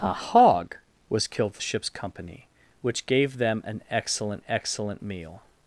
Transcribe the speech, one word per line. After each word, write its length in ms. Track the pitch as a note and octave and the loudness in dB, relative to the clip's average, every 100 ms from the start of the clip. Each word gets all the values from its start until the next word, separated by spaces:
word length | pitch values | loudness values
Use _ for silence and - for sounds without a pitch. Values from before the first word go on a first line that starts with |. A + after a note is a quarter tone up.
A 120 | G3 | -2
hog 600 | - - A#3 A#3+ F2+ F2 - _ _ _ | -4 4 8 8 6 -2 -14 _ _ _
was 180 | A2 - | -2 0
killed 260 | - G#2+ | -2 -2
for 100 | - | -2
ship's 280 | - G#2+ - | -4 -4 -4
company 560 | - G2 - F2 - - _ _ _ | -8 -10 -10 -14 -14 -20 _ _ _
which 240 | B2 A#2 - | -4 -4 0
gave 320 | C3 C#3 C3 | 2 2 2
them 240 | A#2 A2 - | 0 0 -4
an 160 | G#2+ - | -12 -4
excellent 540 | A2+ - - G#2+ G2+ - | -4 -2 -4 -4 -6 -4
excellent 540 | A2+ - - G#2 G2 | -4 -4 -6 -6 -6
meal. 420 | G#2 F#2 D#2+ G2+ _ _ | -8 -10 -12 -16 _ _